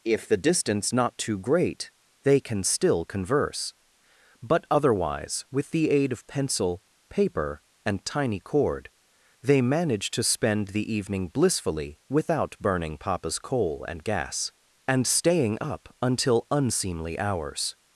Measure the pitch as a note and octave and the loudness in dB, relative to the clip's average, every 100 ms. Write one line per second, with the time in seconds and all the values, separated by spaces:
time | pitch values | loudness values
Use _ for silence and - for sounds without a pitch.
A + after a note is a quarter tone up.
0 | A2+ G#2+ - G#2+ C#3+ F3 - G#2 - B2 | 2 0 2 2 4 2 2 0 0 0
1 | A#2+ - - G2+ G2 E3+ A#2+ C#2+ - _ | 0 -2 -4 -4 2 2 2 -2 -14 _
2 | _ _ C#3 C#3 - G#2 F2+ - F#3 F#2 | _ _ 4 4 2 -2 0 2 2 2
3 | E2+ G2+ F#2 C#3 G#2+ - - _ _ _ | -2 -6 0 0 0 -4 -10 _ _ _
4 | _ _ _ _ A#2 E3+ - D3+ C#3+ G#2 | _ _ _ _ -2 -2 2 2 4 2
5 | D#2+ C#2+ D2+ - - C3 - E3 D#3 C#3+ | 0 -4 -6 -8 -4 -6 -2 0 2 2
6 | C#3 A#2 - C#3 C3+ - F#2 F2 _ _ | 2 -4 -8 -4 -2 0 0 -2 _ _
7 | _ - G3 - D2 D2 _ _ A2 G2 | _ -2 0 0 -4 -8 _ _ -4 -4
8 | - C#3+ C3+ G2 - D3+ G#2 C#2 C2 _ | -4 -4 -2 -4 -2 0 2 -2 -10 _
9 | _ _ _ _ A#2+ C#3 B2 D3+ E3+ G#2+ | _ _ _ _ 2 4 4 2 0 0
10 | - - A2 - A#2 G#2+ G2 G#2 G#2 A2 | -2 -2 0 2 2 0 0 -4 -2 -4
11 | F#2+ G2 F2+ - F3+ - - D#2 D2 D2 | -2 -4 -2 2 2 2 -2 -4 -6 -12
12 | _ C#3+ D#3 D#3 F2+ - G#2 F#2 D#2+ D2+ | _ -2 0 -2 -2 0 0 0 -2 -6
13 | - F2+ D#2+ - - B2+ F2+ C#2+ C2+ D#2+ | -4 -4 -4 -6 -4 -2 0 -2 -8 -8
14 | A2 G2+ B1+ - - _ _ _ - C3 | -4 -4 -4 -6 -8 _ _ _ -2 0
15 | B2 - E3+ F3 A2+ A2 D3+ F#2 - _ | 2 2 2 2 0 -2 -6 -8 -12 _
16 | B2+ B2 C#3 A#2 - C#3+ B2+ - G2 E2 | -2 0 2 2 2 0 2 0 -2 -4
17 | E2 E2 G#2 F#2 C#2+ - - - _ | -4 -2 -2 -2 -4 -6 -6 -8 _